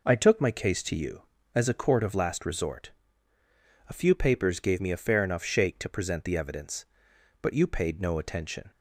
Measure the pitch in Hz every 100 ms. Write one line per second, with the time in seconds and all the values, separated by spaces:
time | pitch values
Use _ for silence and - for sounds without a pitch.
0 | - 123 214 220 131 - 101 87 - 82
1 | 69 - _ _ _ 123 123 117 - 123
2 | 107 95 87 - 90 80 80 65 - _
3 | _ _ _ _ _ _ _ _ - -
4 | 175 180 139 123 92 85 101 90 95 87
5 | - 107 98 87 - - 92 - - -
6 | 90 82 90 85 73 73 73 - - _
7 | _ _ _ _ - 143 175 - 82 80
8 | 90 80 - 90 78 - - _